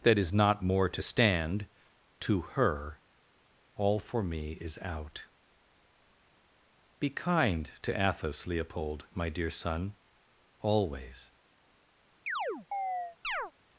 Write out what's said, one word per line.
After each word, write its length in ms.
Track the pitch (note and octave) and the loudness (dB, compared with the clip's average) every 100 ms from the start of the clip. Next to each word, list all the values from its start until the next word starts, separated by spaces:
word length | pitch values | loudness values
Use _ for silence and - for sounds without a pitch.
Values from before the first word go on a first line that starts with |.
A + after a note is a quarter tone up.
that 140 | A#2+ G#2 | 6 6
is 160 | E2+ | 4
not 300 | G2+ G#2 G#2 | 6 4 4
more 260 | F#2 F#2+ F#2 | 2 4 2
to 140 | - | 0
stand... 640 | - - A2+ F2 D#2+ G2+ G2+ _ _ _ _ _ | -2 4 4 4 0 -4 -6 _ _ _ _ _
to 200 | - G2 | 0 0
her... 600 | - - A2+ D2 D2 - _ _ _ _ _ _ _ | 0 2 2 2 -8 -12 _ _ _ _ _ _ _
all 240 | - G2+ G#2+ | 0 2 2
for 240 | - A#2+ | 0 -2
me 300 | F#2 D#2+ D2+ D#2+ | -2 -2 -6 -6
is 180 | E2 - | -8 -8
out... 440 | F#2 D#2+ D2+ - - _ _ _ _ _ _ _ _ _ _ _ _ _ _ _ _ _ | -8 -6 -8 -14 -18 _ _ _ _ _ _ _ _ _ _ _ _ _ _ _ _ _
be 120 | C#3+ | -4
kind 600 | - F3 E3+ B2 E2 D#2 - | -2 0 4 4 2 -4 -6
to 100 | - | -4
Athos, 540 | G2+ G2 F#2 D#2 C#2+ F2 | 2 2 2 -4 -6 -2
Leopold... 600 | E2+ D#2+ F2+ D2+ D2+ - | -2 -2 -4 -6 -6 -8
my 160 | F2+ E2 | -4 -4
dear 220 | D#2+ E2 | -2 -4
son... 440 | - F2 E2 F#2+ - _ _ _ _ _ _ | -2 -2 -2 -4 -8 _ _ _ _ _ _
always... 720 | G#2+ G#2+ F2+ C2+ B1+ C2 - _ _ _ _ _ _ _ _ _ - - E5+ D#4+ F#3+ G5+ F#5+ F#5 F5 E5+ C6+ - G#4 _ _ | 0 2 2 -4 -10 -14 -18 _ _ _ _ _ _ _ _ _ -8 -4 -4 -6 -6 -4 -4 -4 -6 -10 -6 -6 -6 _ _